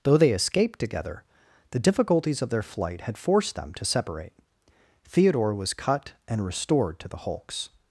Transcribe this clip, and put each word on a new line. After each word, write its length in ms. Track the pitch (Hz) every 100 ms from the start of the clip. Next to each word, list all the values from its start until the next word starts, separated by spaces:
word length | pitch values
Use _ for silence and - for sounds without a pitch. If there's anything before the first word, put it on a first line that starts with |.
Though 140 | 139 151
they 140 | 156
escaped 480 | 95 - 185 226 -
together, 440 | 113 87 87 - _ _ _ _ _
the 80 | 123
difficulties 640 | 180 196 240 170 156 139
of 80 | 117
their 140 | 113
flight 380 | - - 85 87
had 160 | - 107
forced 380 | - 202 -
them 180 | - 73
to 100 | -
separate. 480 | - 127 - 80 - _ _ _ _ _ _ _
Theodore 500 | _ - 190 139 107
was 200 | 104 95
cut 400 | - - 139 - _ -
and 180 | 110
restored 540 | 92 - - 151 92 78
to 80 | -
the 100 | 82
hulks. 520 | - 82 - - - _ _